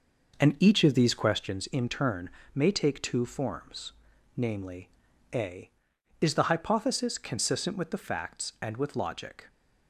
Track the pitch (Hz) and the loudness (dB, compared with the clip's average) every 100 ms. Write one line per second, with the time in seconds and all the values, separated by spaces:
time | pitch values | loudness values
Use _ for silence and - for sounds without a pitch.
0 | _ _ _ - 143 - 190 214 160 127 | _ _ _ 4 4 8 6 8 6 6
1 | 120 - 110 101 - 95 - 143 120 - | 4 4 0 0 -4 -8 -4 -4 -2 0
2 | 135 92 90 - - 135 160 202 151 - | -2 -2 -10 -16 -8 0 2 2 0 0
3 | - 123 120 - 127 80 - - - - | -4 -2 -2 -4 -4 -4 -12 -16 -16 -18
4 | _ _ _ - 117 104 92 90 98 _ | _ _ _ -4 -4 -4 -8 -12 -16 _
5 | _ _ _ 135 98 92 - _ _ _ | _ _ _ -4 -4 -8 -18 _ _ _
6 | _ _ 160 151 - 165 - 214 262 - | _ _ 0 2 0 0 0 0 0 -2
7 | 240 - - 117 - 135 180 185 165 - | -4 -6 -8 -4 -2 -2 -4 -6 -6 -8
8 | - 87 85 - - _ 107 110 143 123 | -6 -6 -6 -10 -12 _ -8 -4 -4 -2
9 | 87 - - - - _ _ _ | -4 -6 -14 -16 -20 _ _ _